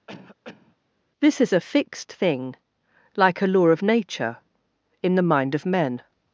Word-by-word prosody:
This 290 -2 +3
is 235 - +2
a 180 - +4
fixed 285 +10 -4
thing, 130 -9 -3 0.6
like 190 -3 +3
a 195 - +2
law 190 -2 +3
of 165 +4 +3
nature, 190 - -1 0.6
in 180 0 0
the 185 - +3
mind 145 -4 +1
of 150 - -4
men. 165 -10 -2
180 Hz, 140 wpm, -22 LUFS, 145-195 Hz, 0.6 s, a